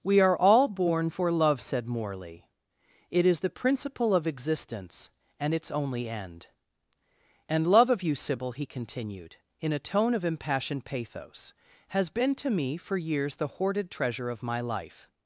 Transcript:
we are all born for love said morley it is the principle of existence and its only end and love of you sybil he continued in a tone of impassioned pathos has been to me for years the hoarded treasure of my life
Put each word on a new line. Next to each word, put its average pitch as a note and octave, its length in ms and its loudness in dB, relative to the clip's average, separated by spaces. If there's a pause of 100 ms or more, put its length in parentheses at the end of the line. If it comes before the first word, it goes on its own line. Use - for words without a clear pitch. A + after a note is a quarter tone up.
we G3 160 6
are F#3+ 160 6
all A3 360 6
born E3+ 400 2
for F3 240 0
love D#3 280 4
said A#2+ 280 -4
morley G2 640 -6 (580)
it F3 160 2
is F3+ 160 4
the - 160 -4
principle B3 560 0
of E3 140 2
existence C3 840 -6 (300)
and D3+ 160 0
its - 160 -4
only C3+ 360 -2
end F#2+ 420 -8 (1000)
and D#3+ 180 0
love A3+ 220 6
of A3 140 0
you D#3 120 0
sybil B2+ 380 -4
he C#3+ 140 -6
continued G#2+ 680 -10 (220)
in D#3 140 -2
a C#3+ 140 -4
tone A3 260 0
of F#3 120 -2
impassioned D3 600 -4
pathos - 680 -10 (340)
has F#3+ 220 -2
been C4+ 240 0
to C4+ 160 -4
me D3+ 260 0
for F#3+ 220 -4
years D3 380 -2
the D3 160 -4
hoarded F#3+ 380 -4
treasure B2 380 -4
of A#2+ 140 -8
my A#2+ 180 -4
life G#2+ 480 -8 (160)